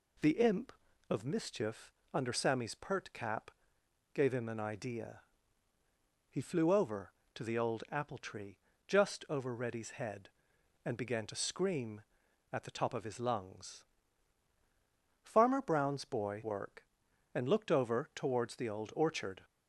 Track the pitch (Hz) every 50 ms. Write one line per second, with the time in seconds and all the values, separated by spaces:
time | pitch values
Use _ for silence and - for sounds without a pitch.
0 | _ _ _ - - 151 160 214 233 233 190 185 - - - _ _ _ _ _
1 | _ _ 185 107 101 135 180 226 - - - - 110 107 117 - - - _ _
2 | _ _ - 165 131 123 117 - - 156 135 127 117 104 - _ - - 196 185
3 | - - - - 123 110 107 - - - _ _ _ _ _ _ _ _ _ _
4 | _ _ _ 156 143 131 123 127 117 113 113 110 107 107 107 95 - 127 120 113
5 | 107 110 110 - _ _ _ _ _ _ _ _ _ _ _ _ _ _ _ _
6 | _ _ _ _ _ _ _ 147 127 - - 170 160 165 190 208 185 117 107 98
7 | 92 - _ _ _ _ _ - 120 110 113 117 117 117 113 107 - - 156 147
8 | 147 - 135 123 - - - 104 101 101 95 _ _ _ _ _ _ - 190 196
9 | 202 196 - - - - 160 139 123 131 120 113 127 120 117 117 110 - - -
10 | 127 110 101 101 95 - _ _ _ _ _ _ _ _ _ _ _ 151 123 107
11 | 127 107 120 113 110 - - - - - - - 180 196 180 139 120 110 107 104
12 | - _ _ _ _ _ _ _ _ _ - 117 - - _ - 147 120 - 117
13 | 95 110 92 - 120 123 123 104 95 92 101 104 - - - - - _ _ _
14 | _ _ _ _ _ _ _ _ _ _ _ _ _ _ _ _ _ _ _ _
15 | _ _ _ _ _ - - 214 226 247 262 277 262 - 165 147 139 139 143 135
16 | - _ - 113 104 101 101 107 110 110 104 98 107 - _ - _ _ _ _
17 | _ _ _ _ _ _ _ 139 123 131 196 220 - - 175 139 127 110 117 120
18 | 151 - _ - - 139 127 123 117 - - - 135 113 104 107 110 104 - -
19 | 156 160 151 - - 98 95 - - _ _ _ _